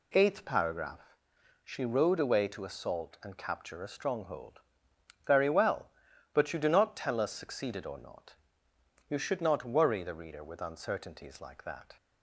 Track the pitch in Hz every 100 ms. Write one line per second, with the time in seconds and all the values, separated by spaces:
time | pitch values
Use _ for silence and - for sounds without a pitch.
0 | _ 196 202 196 - 117 82 82 76 78
1 | - _ _ _ _ _ - - 123 123
2 | 165 180 135 107 101 104 95 - 107 87
3 | 80 - 104 92 - 85 - 85 98 -
4 | 143 120 90 78 60 - _ _ _ _
5 | _ _ - 139 139 165 220 - - _
6 | _ _ _ 147 147 165 151 175 214 -
7 | 147 117 104 - - - 131 101 78 69
8 | 60 - - _ _ _ _ _ _ _
9 | _ 143 - 185 165 147 123 127 151 104
10 | 87 82 82 76 76 82 85 82 - 98
11 | 92 80 71 - 69 69 - 69 - -
12 | _ _